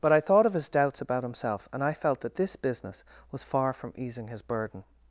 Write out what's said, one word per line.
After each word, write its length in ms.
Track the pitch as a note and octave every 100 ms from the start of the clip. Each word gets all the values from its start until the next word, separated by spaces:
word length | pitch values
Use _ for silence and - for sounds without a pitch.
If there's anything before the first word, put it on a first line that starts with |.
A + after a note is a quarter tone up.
But 100 | D#3
I 80 | D#3
thought 280 | - G3 A3
of 80 |
his 120 | F#3 D3
doubts 320 | D3 C#3+ -
about 220 | C#3 B2+
himself, 480 | B2 A#2+ B2 G2+ -
and 120 | C3+
I 100 | C#3
felt 280 | D3+ D#3 C3
that 120 | A#2
this 220 | - F#3+
business 480 | - C3+ A#2+ F#2+ - - - -
was 120 | C3+
far 280 | - C3+ C3
from 220 | C3 A#2+
easing 340 | - B2 A#2+ A2
his 120 | A2+
burden. 420 | - A#2 A2 F#2+ - _ _